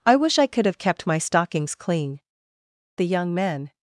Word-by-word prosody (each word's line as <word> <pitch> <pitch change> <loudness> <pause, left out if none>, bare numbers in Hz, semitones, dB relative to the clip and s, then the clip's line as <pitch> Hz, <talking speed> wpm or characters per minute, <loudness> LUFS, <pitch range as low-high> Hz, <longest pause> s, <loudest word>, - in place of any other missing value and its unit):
"I 235 +2 +8
wish 310 +2 +3
I 285 - +6
could 235 -3 0
have 190 -3 0
kept 180 -3 -1
my 160 -3 +1
stockings 165 -2 0
clean." 145 -6 -4 0.8
"The 185 - +1
young 175 -1 -1
men?" 155 -7 -3
175 Hz, 185 wpm, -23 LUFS, 160-200 Hz, 0.8 s, I